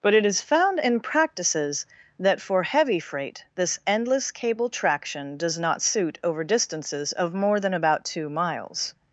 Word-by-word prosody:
But 205 +1 +5
it 215 -1 +6
is 200 -2 +3
found 360 +4 +3
in 245 -6 +2
practices 175 - +1 0.3
that 190 0 +3
for 185 -1 +1
heavy 285 - +2
freight 140 -3 -8
this 180 -2 0
endless 240 +6 +1
cable 235 0 -2
traction 145 -7 -2
does 165 +1 -2
not 165 -1 0
suit 175 -9 +1
over 165 -1 -1
distances 155 - -1
of 175 -2 -2
more 200 +2 +2
than 195 -2 -1
about 160 -3 +2
two 155 -4 -5
miles. 165 +1 -3
185 Hz, 165 wpm, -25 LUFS, 160-230 Hz, 0.3 s, it